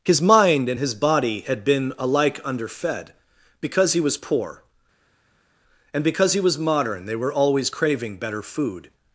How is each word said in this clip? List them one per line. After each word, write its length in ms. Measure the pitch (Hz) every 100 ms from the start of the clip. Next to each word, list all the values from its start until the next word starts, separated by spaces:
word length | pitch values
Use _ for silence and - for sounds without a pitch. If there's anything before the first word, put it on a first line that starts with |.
His 180 | - 156
mind 460 | 180 220 196 147 123
and 120 | 127
his 160 | 139
body 480 | 107 147 156 123 107
had 220 | 110 131
been 280 | 104 139 135 -
alike 420 | 131 143 147 -
underfed, 720 | 139 127 113 - 170 110 - _ _ _ _ _
because 320 | 151 - 180
he 80 | 170
was 160 | 147
poor, 480 | - - 143 90 - _ _ _ _ _ _ _ _ _ _ _ _ _
and 100 | 147
because 300 | 151 - 190
he 80 | 196
was 160 | 180 143
modern 480 | 160 151 120 95
they 100 | 95
were 160 | 113 131
always 380 | 143 143 139 127
craving 520 | - 160 139 117 92
better 220 | 113 107
food. 480 | - - 135 90 - _ _